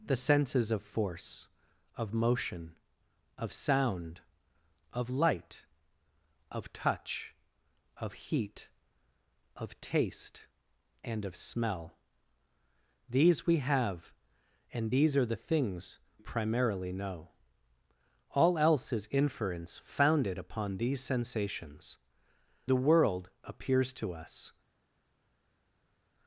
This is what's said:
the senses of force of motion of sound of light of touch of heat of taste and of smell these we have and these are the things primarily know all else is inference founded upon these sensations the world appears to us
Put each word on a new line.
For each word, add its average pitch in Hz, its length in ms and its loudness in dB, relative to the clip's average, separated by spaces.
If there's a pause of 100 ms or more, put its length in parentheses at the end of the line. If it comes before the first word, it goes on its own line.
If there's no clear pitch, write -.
the 139 120 0
senses 131 560 2
of 107 100 2
force - 640 -4 (480)
of 107 160 -4
motion 113 640 0 (640)
of 110 160 -6
sound 98 680 0 (720)
of 120 200 -4
light 127 540 -2 (840)
of - 240 -8
touch - 600 -4 (640)
of 107 160 -6
heat - 560 -4 (880)
of - 240 -10
taste - 680 -4 (560)
and 113 200 -4
of 95 120 -6
smell 101 600 -4 (1120)
these 147 360 4
we 170 120 4
have 123 560 0 (580)
and 113 220 -2
these 139 260 4
are 127 80 4
the 110 100 0
things 107 600 -2 (180)
primarily 110 760 -2
know 92 380 -6 (1000)
all 170 280 4
else 151 360 4
is 107 160 -2
inference 101 720 0
founded 139 540 2
upon 98 400 -4
these 127 240 -2
sensations 104 960 -4 (680)
the 131 100 2
world 127 540 4 (140)
appears 131 520 0
to 92 180 -4
us - 420 -8 (1700)